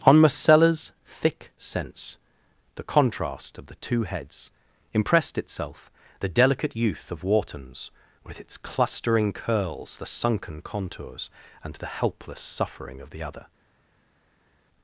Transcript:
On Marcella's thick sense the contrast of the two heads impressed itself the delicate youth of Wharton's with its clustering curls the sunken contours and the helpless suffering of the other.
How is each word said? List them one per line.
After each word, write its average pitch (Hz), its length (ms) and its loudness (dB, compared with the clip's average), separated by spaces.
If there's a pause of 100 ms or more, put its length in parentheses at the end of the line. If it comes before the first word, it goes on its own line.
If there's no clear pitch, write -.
On 143 160 10
Marcella's 160 720 6 (120)
thick - 520 -2
sense - 600 -8 (580)
the - 80 -10
contrast 92 720 0
of 73 80 -12
the - 100 -14
two 120 280 -2
heads 82 460 -8 (440)
impressed 117 440 2
itself - 520 -8 (300)
the 95 80 -2
delicate 127 480 2
youth 110 340 -2
of 82 140 -6
Wharton's 73 680 -2 (320)
with - 160 -14
its - 200 -10
clustering 113 720 0
curls 90 640 -4
the - 80 -10
sunken 95 580 -2
contours 73 680 -8 (320)
and 78 120 -8
the 85 120 -10
helpless - 540 -4
suffering 65 600 -6
of 71 100 -16
the 80 120 -10
other. - 240 -10 (1400)